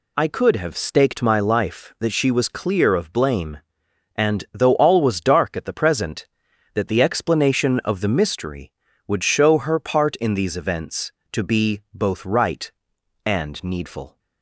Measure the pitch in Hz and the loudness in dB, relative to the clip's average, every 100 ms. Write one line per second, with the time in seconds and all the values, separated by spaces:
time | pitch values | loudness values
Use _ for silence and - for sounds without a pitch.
0 | _ - 156 - 247 110 87 - - 143 | _ -4 -4 2 2 2 -4 -8 0 2
1 | 139 - 117 107 101 117 92 - - _ | 2 2 2 2 2 0 -2 -8 -20 _
2 | 113 - 131 120 120 - 175 196 127 90 | -4 0 0 0 -2 -6 -4 2 2 2
3 | 82 113 135 113 78 76 _ _ _ _ | -2 -2 0 0 -4 -10 _ _ _ _
4 | _ - 107 104 - 104 127 - 151 185 | _ -4 -2 -2 -6 0 2 4 4 4
5 | 139 90 - 156 131 - - - 156 131 | 2 0 2 2 2 -6 -10 0 0 0
6 | 82 78 - _ _ _ _ - 95 110 | -4 -8 -18 _ _ _ _ -6 -2 2
7 | 151 - - 160 139 131 139 127 - 95 | 2 0 0 2 2 2 0 0 -2 -2
8 | 101 135 214 - 78 71 69 _ _ _ | 0 0 0 -4 -10 -12 -18 _ _ _
9 | - 101 - - 151 156 127 160 - 151 | -6 -4 -2 4 4 4 0 -4 -2 0
10 | 151 - 113 98 95 87 78 85 76 - | 0 -2 -2 -2 -2 -4 -4 -4 -6 -10
11 | - _ _ - 90 110 110 101 _ 95 | -12 _ _ -6 0 0 0 -4 _ -4
12 | 104 92 95 113 104 76 - _ _ _ | -2 -2 -2 0 0 -2 -12 _ _ _
13 | _ _ 107 95 76 73 90 90 80 - | _ _ -4 -2 -4 -8 -6 -6 -8 -12
14 | 67 _ _ _ | -14 _ _ _